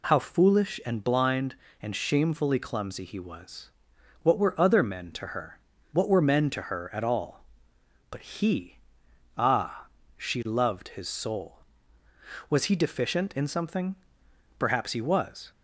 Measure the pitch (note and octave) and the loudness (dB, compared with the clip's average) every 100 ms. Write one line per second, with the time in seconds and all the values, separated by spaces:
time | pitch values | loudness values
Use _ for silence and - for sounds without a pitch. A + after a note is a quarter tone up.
0 | - D3 - - F#3+ G3+ G3 - B2 A#2 | 4 2 2 6 6 6 2 -6 -4 -2
1 | A2 B2+ C3 C3 C3+ - - _ G#2+ G#2 | 2 2 2 0 -2 -8 -20 _ -8 -6
2 | - D3 D#3+ D#3 C#3+ C3 - A2+ G2+ F#2+ | 0 2 2 0 0 0 0 -6 -6 -8
3 | F#2 G2 F2+ E2+ F2+ - - _ _ _ | -10 -10 -10 -16 -16 -18 -20 _ _ _
4 | - _ D#3+ E3+ G3 - F#3 G#3+ A2+ F#2 | -20 _ 2 4 2 4 4 4 2 -4
5 | F2 - F#2+ F#2 E2 - _ _ _ D#3 | -10 -12 -8 -10 -10 -18 _ _ _ -2
6 | G3+ F#3+ C#3+ C#3+ D3 A2 - F2+ F2 G#2 | 4 4 4 4 2 -2 -6 -6 -6 -4
7 | A2+ A#2 E2+ - - - - _ _ _ | 0 0 -2 -12 -20 -20 -20 _ _ _
8 | _ - - - G#3+ C#3 F2 - - _ | _ -16 -14 -2 0 0 -4 -20 -20 _
9 | _ _ _ - B2+ B2 - - - _ | _ _ _ 0 2 2 0 -10 -18 _
10 | _ - - B2 A2+ A2+ B2 F#2 - - | _ -12 -6 -4 -2 2 0 0 -10 -12
11 | F2 - - A2 E2 - - _ _ _ | -10 -8 -6 -6 -8 -16 -20 _ _ _
12 | _ _ - - - C#3+ - F#3 D#3+ - | _ _ -18 -16 0 0 2 0 0 0
13 | A#2+ F3 G3 C3+ C#3+ E3+ E3 F#3 F#3 F#3+ | -2 0 -2 -2 -2 -2 -4 -4 -4 -6
14 | _ _ _ _ _ _ A#2+ B2 - A#2+ | _ _ _ _ _ _ 0 0 -2 -4
15 | B2 F#3 F2+ - - _ | 0 0 0 -10 -20 _